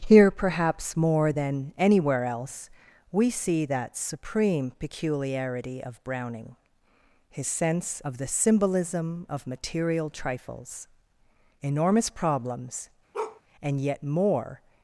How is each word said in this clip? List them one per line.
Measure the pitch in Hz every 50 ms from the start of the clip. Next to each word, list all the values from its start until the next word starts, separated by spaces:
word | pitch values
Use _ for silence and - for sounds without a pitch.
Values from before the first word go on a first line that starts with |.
| -
Here | - 214 214 202 196
perhaps | 190 - - 185 160 170 170 165 156 - - - -
more | 165 160 160 156 156 156 156
than | 143 147 143 139 139 139 135 147 - -
anywhere | 180 202 208 190 156 143 135 123 123
else | 123 120 117 123 - - - - - - - - - _ _ _ _
we | - 190 233 247
see | 240 - - - 170 160 156
that | 135 139 127 120 - - -
supreme | - - - - - - - 220 214 208 180 147 131 127
peculiarity | - _ - 110 - - - 160 151 143 139 135 135 131 131 131 123 123 120 127 127 127
of | - 127 117 - _
Browning | 131 131 127 123 120 117 110 113 - 120 _ _ _ _ _ _ _ _ _ _ _ _ _ _ _
his | - - 135
sense | - - - 170 165 160 175 - - - - -
of | 147 127
the | 123 135 -
symbolism | - - - 220 220 208 202 196 185 185 175 170 - 170 165 165 170 170 170 -
of | 147 139 -
material | 127 127 - - - - 165 165 165 165 165 156 151
trifles. | - - - 135 127 123 - - 117 117 123 - - - - _ - _ _ _ _ _ _ _ _ _ _ _ _ _
Enormous | - 139 143 147 160 185 202 226 233 -
problems, | - - - 165 147 131 117 123 123 127 123 127 - - - - _ _ _ _ _ - 440 440 - - _ _ _ _
and | - 143 143 139
yet | 135 143 143 -
more | - 143 147 170 196 208 175 120 113 - 131 - _ _ _ _